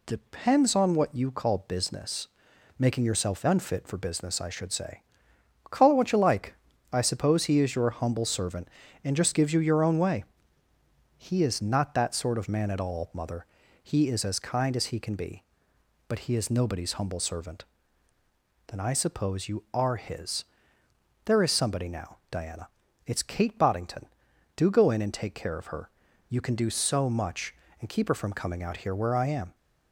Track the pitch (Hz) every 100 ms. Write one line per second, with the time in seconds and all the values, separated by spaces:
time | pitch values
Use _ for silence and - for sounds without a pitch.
0 | - 117 _ - 240 277 254 196 190 165
1 | 147 123 131 131 120 98 - 90 - 98
2 | - - - _ _ _ _ - 131 127
3 | 117 107 104 95 151 185 180 92 - 90
4 | 92 85 90 - 87 - 90 - - -
5 | _ _ _ _ _ _ - - 269 277
6 | 240 214 190 104 - _ _ _ _ 127
7 | - 131 147 165 - 147 139 131 120 -
8 | 120 113 117 - 90 90 - - - -
9 | 139 139 170 - 151 160 156 156 160 160
10 | 185 135 - _ _ _ _ _ _ _
11 | _ _ - 185 147 - 104 131 147 123
12 | 117 - 123 113 101 104 104 95 92 87
13 | 85 87 82 101 - _ _ _ - 147
14 | 143 113 101 92 - 123 135 127 - 113
15 | - 101 87 - _ _ _ _ _ _
16 | _ 113 - 120 104 117 120 95 85 -
17 | 98 87 - 85 87 82 - _ _ _
18 | _ _ _ _ _ _ - 98 104 135
19 | 170 - 98 95 - 104 _ 120 127 117
20 | - - 85 - - _ _ _ _ _
21 | _ _ - 220 170 - 117 92 87 82
22 | - - _ 87 80 82 - _ _ _
23 | - 120 - - 220 - 147 90 90 -
24 | - _ _ _ _ - 175 240 185 110
25 | 104 - 104 - 92 80 - 76 - _
26 | _ _ _ 123 - 117 113 - - 139
27 | 135 113 95 - - _ _ _ 110 -
28 | - 143 104 95 92 87 87 90 98 95
29 | 117 123 131 151 90 _ _ _ _